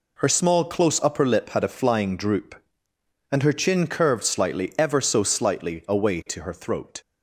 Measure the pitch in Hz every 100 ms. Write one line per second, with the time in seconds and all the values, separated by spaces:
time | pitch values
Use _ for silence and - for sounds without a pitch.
0 | _ - 143 - 175 175 165 - 170 -
1 | 147 - 135 110 - 110 98 - 127 110
2 | 98 92 101 98 - - _ _ _ _
3 | _ _ _ 143 143 143 - 185 165 -
4 | 160 113 - - 92 76 92 - 156 143
5 | - 120 101 - 110 87 85 82 - 104
6 | 104 85 - - 82 82 - 87 - -
7 | _ _